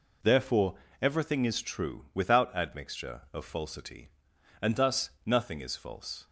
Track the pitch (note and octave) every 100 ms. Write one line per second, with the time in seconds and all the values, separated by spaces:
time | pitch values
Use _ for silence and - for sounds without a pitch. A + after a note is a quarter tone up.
0 | _ _ G#2 B2+ - A#2 F#2+ - - _
1 | C3+ D#3 C#3+ C#3+ A#2+ G#2+ - - D#2 A#1
2 | - F#2 F#2 B2 B2 F2+ D#2+ D2 C#2 -
3 | C2+ A#1+ - D#2+ - E2 D2+ - - -
4 | - _ _ _ _ - G#2+ A2+ C3 -
5 | - _ - A#2+ - D2+ B1+ - B1 G#1+
6 | - - -